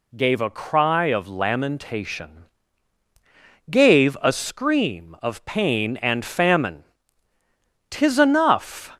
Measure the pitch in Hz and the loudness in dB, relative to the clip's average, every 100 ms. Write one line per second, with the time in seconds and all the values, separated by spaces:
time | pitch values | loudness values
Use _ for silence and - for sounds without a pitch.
0 | _ 113 127 127 110 - - 156 151 165 | _ -2 0 0 -2 -6 -2 0 2 0
1 | 170 110 92 95 98 123 139 143 - 113 | 0 -2 -4 -4 -2 -2 -4 -8 -8 -10
2 | 98 - 78 78 82 _ _ _ _ _ | -8 -12 -14 -20 -20 _ _ _ _ _
3 | _ _ _ _ _ _ - 214 269 151 | _ _ _ _ _ _ -2 4 6 6
4 | 135 135 120 - - - 277 302 185 87 | 4 0 -2 -2 -8 -6 -2 0 -2 -6
5 | 82 82 117 - - 214 190 113 107 127 | -14 -8 -8 -8 -8 -2 0 0 -2 -2
6 | 123 117 - - 175 175 107 76 _ _ | -2 -2 -4 0 2 2 0 -8 _ _
7 | _ _ _ _ _ _ _ _ _ - | _ _ _ _ _ _ _ _ _ -2
8 | 302 254 285 294 320 110 - - - | 0 4 4 4 2 2 -2 -18 -18